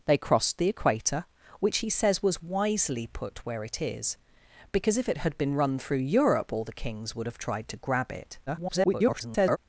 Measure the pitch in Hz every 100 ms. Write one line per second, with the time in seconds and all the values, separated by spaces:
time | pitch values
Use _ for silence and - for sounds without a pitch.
0 | - 147 - 117 - - 180 - 147 117
1 | - 143 - _ - - 208 - 220 -
2 | 214 190 196 175 165 190 208 214 - 123
3 | 117 - 113 - - 113 110 - 143 113
4 | 107 - _ _ _ - - 196 - 220
5 | 240 151 160 - 139 143 139 131 - 135
6 | 135 214 285 123 - 110 113 - - 107
7 | 113 113 113 - - 107 113 - - 127
8 | 127 92 - - - 165 175 175 185 147
9 | 233 - 120 220 185 -